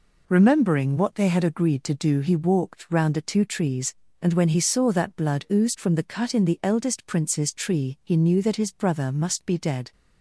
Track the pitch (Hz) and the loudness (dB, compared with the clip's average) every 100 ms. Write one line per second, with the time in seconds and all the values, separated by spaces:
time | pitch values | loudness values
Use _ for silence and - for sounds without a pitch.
0 | _ _ _ 180 208 302 214 147 135 139 | _ _ _ 6 6 6 4 2 0 0
1 | 202 - 196 175 170 156 170 135 - 143 | -2 0 0 2 0 0 0 0 -4 -2
2 | 156 143 139 170 165 190 160 - - 165 | 0 0 0 0 2 0 -2 -10 -4 0
3 | 156 156 - 202 202 - 151 127 131 - | 0 -2 -2 -2 -2 -2 -4 -2 -6 -10
4 | - _ 175 170 170 170 - 254 254 180 | -20 _ -2 2 2 2 0 0 0 0
5 | 175 - 156 143 - 202 226 - 196 160 | -2 -4 -2 -2 0 0 0 -2 0 0
6 | - - 240 240 175 170 190 226 254 - | -2 -6 -2 0 0 0 0 -2 -2 -6
7 | - 175 156 - 147 - - 165 131 135 | -4 -4 -2 -4 -4 -6 -4 -2 -2 -8
8 | - 165 165 180 214 214 214 _ 196 156 | -2 2 4 2 0 -2 -4 _ -4 -2
9 | 131 143 170 - - 170 165 131 123 _ | -4 -4 -4 -4 -4 -4 -2 -6 -8 _
10 | _ _ | _ _